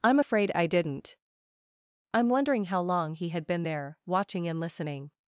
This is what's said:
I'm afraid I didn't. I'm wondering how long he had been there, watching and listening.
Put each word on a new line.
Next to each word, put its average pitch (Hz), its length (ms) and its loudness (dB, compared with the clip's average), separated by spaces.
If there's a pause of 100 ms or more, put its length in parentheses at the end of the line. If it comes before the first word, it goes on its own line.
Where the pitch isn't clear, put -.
I'm 262 160 6
afraid 214 380 2
I 170 120 4
didn't. 156 500 -2 (960)
I'm 240 160 4
wondering 262 360 2
how 180 160 -2
long 175 340 -2
he 170 140 -6
had 165 160 -4
been 175 180 -2
there, 151 420 -6
watching 180 420 -2
and 165 140 -4
listening. 147 500 -6 (220)